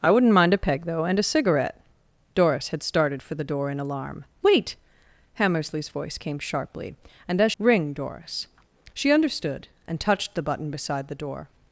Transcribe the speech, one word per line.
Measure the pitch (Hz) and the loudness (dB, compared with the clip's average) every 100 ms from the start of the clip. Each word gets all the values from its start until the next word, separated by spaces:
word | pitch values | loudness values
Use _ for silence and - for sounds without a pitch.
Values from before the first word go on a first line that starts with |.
I | 160 | 6
wouldn't | 220 240 | 6 6
mind | 196 170 | 6 6
a | 196 | 4
peg | - 143 | 2 -2
though | 170 165 | -2 -2
and | 165 190 | 0 0
a | |
cigarette." | - 311 226 147 127 - _ _ _ _ _ | 2 2 2 2 0 -6 _ _ _ _ _
Doris | - 170 127 - | 2 2 2 -4
had | 156 | -8
started | - 170 151 139 | -2 0 0 -2
for | - | -8
the | 151 | -8
door | 143 143 139 | -4 -4 -4
in | 143 | -4
alarm. | 139 139 139 - - _ | -6 -6 -8 -12 -16 _
"Wait!" | 392 359 - - _ _ _ _ _ | 2 4 0 -14 _ _ _ _ _
Hammersley's | - 196 170 151 156 151 | -2 0 0 -2 -8 -8
voice | 147 156 - | -8 -8 -8
came | 160 143 | -8 -8
sharply. | - 147 131 - - - - _ - | -6 -6 -6 -10 -12 -14 -20 _ -4
And | 180 | 2
as | 220 - | 2 4
"Ring, | 220 220 147 | 2 4 0
Doris." | 143 131 - - - - _ _ _ - | -6 -8 -10 -12 -12 -12 _ _ _ -18
She | - 277 | -2 2
understood | 302 311 - 156 135 - _ - | 4 2 -2 -6 -6 -12 _ -8
and | 165 | -4
touched | - 196 - | 0 0 0
the | - | -4
button | 147 139 151 | -4 -4 -4
beside | 143 - 143 139 | -6 -4 -6 -6
the | 143 | -8
door. | 147 135 147 _ _ | -8 -8 -12 _ _